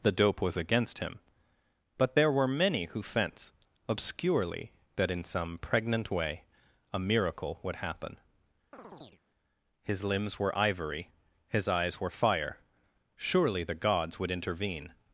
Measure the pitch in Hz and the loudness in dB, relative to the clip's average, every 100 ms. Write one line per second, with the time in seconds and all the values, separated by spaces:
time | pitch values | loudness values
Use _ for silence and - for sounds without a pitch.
0 | 110 95 104 - 92 87 78 117 113 - | 2 6 4 4 0 0 2 2 2 -4
1 | 82 - _ _ _ _ _ _ _ - | -8 -8 _ _ _ _ _ _ _ 0
2 | 131 147 156 139 131 139 190 113 85 110 | 2 4 4 4 2 2 2 0 -2 -6
3 | - 117 95 - - _ _ _ - 110 | -2 0 0 -4 -16 _ _ _ -4 0
4 | - - 175 156 87 82 - _ _ - | 0 0 0 0 0 -4 -10 _ _ 0
5 | 92 90 85 92 85 85 - 113 113 113 | 0 0 -2 -2 -4 -6 -2 0 2 -2
6 | 107 90 80 73 _ _ _ _ _ 95 | 0 -2 -2 -4 _ _ _ _ _ -4
7 | 92 113 90 - 73 76 92 85 87 80 | 2 2 2 -2 -8 -6 -6 -6 -6 -6
8 | - - _ _ _ _ _ - 208 160 | -10 -12 _ _ _ _ _ -18 -16 -16
9 | 127 - _ _ _ _ _ _ - 98 | -18 -20 _ _ _ _ _ _ -4 -2
10 | 101 98 104 - 98 - 107 90 78 76 | 0 0 0 0 0 2 2 2 -4 -6
11 | - _ _ _ _ 110 98 90 87 - | -10 _ _ _ _ 0 2 2 0 -2
12 | 92 - 113 90 73 - _ _ _ _ | -6 2 2 2 -2 -8 _ _ _ _
13 | _ _ - 185 151 90 82 82 107 92 | _ _ 0 2 2 0 -4 0 2 2
14 | 80 - 90 90 92 85 101 82 76 - | 0 -4 -2 -2 -4 -4 -4 -6 -12 -20
15 | _ | _